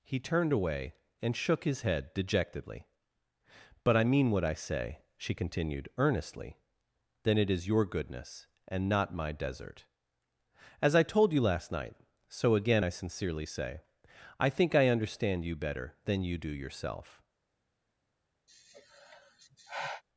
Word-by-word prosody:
He 130 - -4
turned 165 +4 +1
away 80 - -1 0.3
and 115 +1 -1
shook 165 +6 +1
his 145 -6 -1
head 75 +1 -1
dejectedly. 95 -1 -2 1.0
"But 120 -1 +6
I 110 - +6
mean 130 +1 +5
what 95 -3 +1
I 80 -1 0
say," - - -5
she - - -5
continued, 80 -6 -4
earnestly. - - -1 0.7
"Then 110 -1 +4
it 105 -2 +3
is 90 -2 -1
your 110 0 +4
goodness, 65 -8 -8 0.2
and 95 +1 -2
not 100 -4 +2
my 80 -3 -4
desert." 75 - -9 1.0
"As 145 +2 +5
I 165 - +9
told 215 +3 +4
you 145 - +4
last 95 -7 0
night, - - -6 0.3
so 115 -3 +3
again 110 0 +4
I 90 - +1
sincerely 90 -3 -5
say, - - -7 0.6
I 130 - +4
think 160 +3 +2
I 135 -4 +8
understand 110 -6 0
you 85 0 -4
better 70 -5 -6
than 100 -2 0
you 90 -1 -3
do 80 -2 -7
yourself." 70 -2 -9
100 Hz, 140 wpm, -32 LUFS, 85-125 Hz, 1.0 s, I